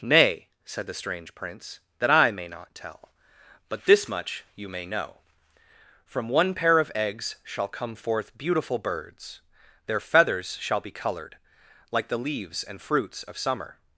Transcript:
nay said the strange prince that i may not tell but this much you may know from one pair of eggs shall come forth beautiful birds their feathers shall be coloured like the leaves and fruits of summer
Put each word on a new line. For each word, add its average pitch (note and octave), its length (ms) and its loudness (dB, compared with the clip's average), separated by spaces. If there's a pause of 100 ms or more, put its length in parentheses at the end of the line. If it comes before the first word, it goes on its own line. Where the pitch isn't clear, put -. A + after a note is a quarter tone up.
nay A#2+ 440 6 (180)
said G2+ 220 -6
the F#2+ 80 -8
strange F2 420 -8
prince - 460 -12 (180)
that B2 100 2
i C#3+ 220 6
may F2+ 160 -8
not E2+ 260 -16
tell - 360 -14 (580)
but G#2+ 160 -6
this G3+ 240 8
much - 380 -6 (100)
you G2+ 140 -12
may F2+ 160 -8
know F#2 320 -6 (880)
from A#2 240 -6
one F3 260 4
pair E3 240 6
of D#3 160 2
eggs G#2+ 480 -2
shall - 240 -4
come A#2 300 -8
forth A2 400 -4
beautiful C#3+ 420 -2
birds F2 600 -8 (460)
their A2 120 0
feathers A2 560 4
shall - 240 -2
be G2 120 -8
coloured F2 460 -6 (540)
like A2+ 160 0
the A#2+ 120 -2
leaves B2 440 -6
and G2 180 -12
fruits C3 420 -2
of - 140 -14
summer A#2+ 400 -4 (200)